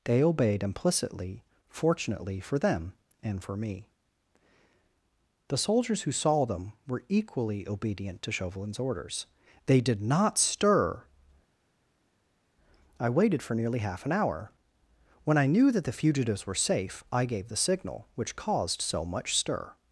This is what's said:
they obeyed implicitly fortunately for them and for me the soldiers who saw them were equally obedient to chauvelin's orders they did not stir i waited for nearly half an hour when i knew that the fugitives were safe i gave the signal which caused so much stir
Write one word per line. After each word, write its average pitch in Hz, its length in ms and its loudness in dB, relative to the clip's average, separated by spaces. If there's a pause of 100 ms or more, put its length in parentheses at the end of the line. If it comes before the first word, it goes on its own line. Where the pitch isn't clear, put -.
they 123 180 4
obeyed 120 400 2
implicitly 98 800 -2 (260)
fortunately 101 720 -2
for 139 180 -2
them 101 360 0 (280)
and 98 220 -2
for 98 140 -6
me 104 300 -6 (1600)
the 139 80 0
soldiers 226 440 0
who 147 100 -2
saw 151 340 2
them 98 280 -6 (140)
were 127 200 -4
equally 120 600 -2
obedient 98 560 -6
to 113 80 -6
chauvelin's 98 480 -6
orders 123 460 -6 (400)
they 135 140 6
did 117 220 0
not 170 360 2
stir 151 680 2 (2000)
i 120 100 2
waited 165 340 2
for - 100 -4
nearly 117 260 0
half 101 280 -4
an 143 40 -2
hour 107 400 -2 (720)
when 151 140 4
i 139 80 6
knew 226 260 6
that 208 120 0
the 131 80 -2
fugitives 127 560 0
were 95 80 -4
safe - 560 -2
i 123 140 2
gave 110 240 -4
the 110 60 -8
signal 139 600 -2
which - 200 -6
caused 131 460 -2
so 82 240 -2
much 90 320 -4
stir - 380 -4 (160)